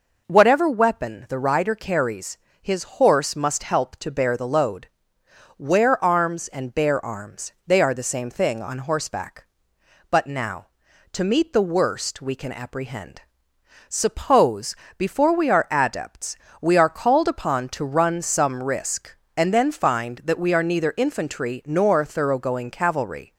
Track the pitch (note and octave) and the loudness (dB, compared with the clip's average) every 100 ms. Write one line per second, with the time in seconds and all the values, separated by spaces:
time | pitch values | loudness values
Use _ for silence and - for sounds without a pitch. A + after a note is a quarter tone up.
0 | _ _ - F3+ G#3+ C#4+ E4+ G#3+ A3+ A3 | _ _ 4 8 8 6 2 2 2 2
1 | A#2 A2 - C3 C3+ D3 F#3 A3 - E3+ | -10 -10 -8 -2 0 2 0 -4 -2 0
2 | B2 G2+ - - _ _ - F#3 - - | 0 -4 -12 -16 _ _ -6 -6 -6 2
3 | B3 C#3+ D3 D3 D3 - - E3 B2 - | 4 4 0 -4 -4 -4 -2 0 0 -8
4 | D#3 C#3 B2+ A#2+ B2 D3+ B2+ F#2 - _ | -8 -2 0 -2 0 0 0 -4 -18 _
5 | _ _ _ _ - _ C#3 F#3+ A#3+ C4 | _ _ _ _ -20 _ 0 4 4 2
6 | F3+ F3 E3+ E3+ - C#3+ B2+ D#3 D3+ C#3 | 2 2 0 -4 -10 -10 -6 0 0 0
7 | A2+ G#2 G#2 G2 - _ - F#3+ C#3+ B2+ | -4 -10 -14 -14 -16 _ 0 2 2 0
8 | B2 C3 B2 - F3 A2+ G#2+ C3 C3+ D#3 | -4 -6 -6 -2 -2 -2 -8 -10 -4 -4
9 | - G2 - - _ _ _ _ _ _ | -4 -8 -10 -16 _ _ _ _ _ _
10 | _ E3 C#3 C#3 A2+ F2 _ _ _ _ | _ 0 0 -6 -6 -8 _ _ _ _
11 | _ - F#3 C4 E4 A3+ F#3 F3 C3 G2 | _ -4 0 0 2 0 2 2 0 -2
12 | - - C3+ C3 C3+ A#2+ B2 C3+ B2+ B2 | -10 -8 -8 -8 -8 -12 -10 -10 -10 -12
13 | D#2+ - _ _ _ _ _ - _ - | -12 -20 _ _ _ _ _ -20 _ -4
14 | A3 - - C4 D3 G#2 A2 - - _ | -4 -4 4 6 6 2 -10 -14 -20 _
15 | F#3+ - D4+ E4+ D4 F3+ - D3 B2+ F#2 | -6 0 2 2 2 2 2 0 0 -2
16 | A#1+ _ - - - - D#3+ F3 D#3+ - | -12 _ -14 -14 -18 -6 2 4 4 2
17 | A#3+ C#4+ E4 - E3 C3 B2+ - C#3+ D3 | 2 2 2 -4 -2 -2 -4 -8 -2 0
18 | E3+ E3+ E3 - C#3+ B2+ C3 B2+ - - | 0 -2 -4 0 0 0 -4 -4 -4 -10
19 | - - _ - F3 A3+ C#4+ D4+ D3+ A#2+ | -12 -20 _ -2 2 2 0 0 0 0
20 | A#2+ A#2+ D3 E3 F3 E3+ E3 F3 D#3 - | -4 -8 -4 -2 0 0 0 0 -2 -2
21 | C#4 - D3+ - B2 B2+ D3 D#3+ G#3 E3 | -4 -2 -8 -6 -6 -6 -4 0 2 2
22 | D3 - C#3+ C3 C3 B2+ A#2+ - F3 D#3 | 0 -2 -2 0 -2 -4 -6 -2 -2 0
23 | G#2+ D2 C#2 | -4 -8 -14